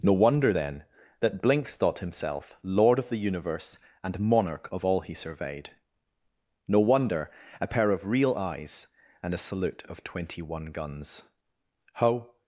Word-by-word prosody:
No 100 - +6
wonder 120 +8 +5
then, 70 +1 -3 0.4
that - - 0
Blinks 135 +4 +3
thought - - +1
himself - - -2
lord 105 +7 +5
of 125 -2 -3
the 115 - -2
universe 100 -5 -2 0.3
and 95 0 -6
monarch 105 -8 +1
of 95 0 -6
all 95 -1 +3
he - - -11
surveyed; 70 -3 -6 1.0
no 105 - +5
wonder 125 +3 +3 0.3
a - - -1
pair 110 -3 +2
of 95 0 -2
real 130 +3 +3
eyes 80 -6 -1 0.3
and 90 0 -4
a - - -3
salute 95 +1 +1
of - - -14
twenty 85 0 -5
one 80 -1 -8
guns. 75 -2 -2 0.7
Ho! 120 0 +1
95 Hz, 155 wpm, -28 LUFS, 80-115 Hz, 1.0 s, No